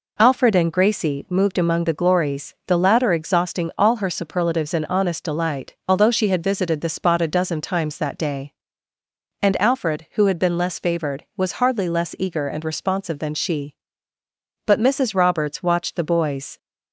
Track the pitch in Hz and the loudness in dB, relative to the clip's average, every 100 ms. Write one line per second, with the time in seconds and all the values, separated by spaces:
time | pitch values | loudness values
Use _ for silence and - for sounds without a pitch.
0 | _ - 226 262 247 190 165 180 196 208 | _ 2 2 4 2 4 2 2 2 2
1 | 156 139 - 180 196 190 170 170 165 151 | -2 -2 -2 0 2 2 0 2 0 0
2 | 175 180 147 139 - _ - 175 185 208 | 2 2 0 -4 -8 _ -2 2 4 4
3 | 233 170 160 175 180 - 165 - 208 233 | 2 0 2 0 0 -4 -4 2 2 2
4 | 196 - 165 180 170 160 151 165 151 190 | -4 -4 -4 -2 0 0 -2 -2 0 0
5 | 190 165 - 151 165 143 - _ - 185 | 0 -2 -4 -2 -2 -4 -10 _ -2 4
6 | 214 233 208 185 190 196 165 156 165 - | 4 4 0 0 -2 -2 -2 -2 -2 -2
7 | 180 170 165 180 180 156 - 180 151 - | 0 0 0 0 0 -4 -2 -2 -2 -4
8 | 147 - 151 139 139 _ _ _ _ _ | -6 -4 -4 -4 -10 _ _ _ _ _
9 | _ _ _ _ 202 190 214 262 165 156 | _ _ _ _ 0 2 0 0 -2 -4
10 | - - 202 170 175 170 180 - 175 170 | -6 0 2 2 0 0 -2 -2 -2 -2
11 | 147 - _ - 185 - 247 233 180 170 | -4 -6 _ -4 -4 0 0 0 0 -2
12 | 170 - 185 165 143 160 160 156 - 190 | -2 -4 -4 -2 -4 -4 -6 -4 -4 -4
13 | - 143 151 156 - 151 143 _ _ _ | -4 -6 -4 -4 -4 -4 -6 _ _ _
14 | _ _ _ _ _ _ - 208 247 277 | _ _ _ _ _ _ 2 4 4 2
15 | 247 190 180 170 151 - 180 175 - - | -2 2 2 2 -4 -2 0 0 -2 -6
16 | 156 170 151 139 - - _ _ _ | 0 0 0 -4 -10 -18 _ _ _